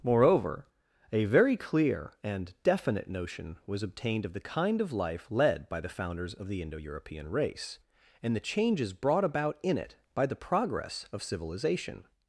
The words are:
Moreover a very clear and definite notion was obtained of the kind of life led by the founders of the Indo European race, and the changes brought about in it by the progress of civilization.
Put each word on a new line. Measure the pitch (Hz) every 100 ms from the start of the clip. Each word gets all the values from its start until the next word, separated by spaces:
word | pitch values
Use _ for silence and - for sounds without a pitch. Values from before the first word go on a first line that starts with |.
Moreover | 123 117 135 180 90 73 - _ _ _ _
a | 110
very | 104 139 262 254
clear | - 156 151 90 - _
and | 107 98 90 -
definite | - 185 - 104 -
notion | 92 87 - 80 82 -
was | 98
obtained | 104 - 117 110
of | 98
the | 95
kind | - 156 190 220
of | 202
life | 110 87 85 -
led | 110 147 73 76
by | 82
the | 87
founders | - 90 85 90
of | - 98
the | 98
Indo | 80 78
European | 76 73 - 78 76
race, | 104 113 - - - _ _ _ _
and | 117 110
the |
changes | - - 226 190 107
brought | 92 135 170
about | 185 147 151 -
in | 185 131
it | - - _
by | - 131
the | 120
progress | - 180 220 95 - - -
of | 101
civilization. | - 92 82 90 156 180 - 98 - _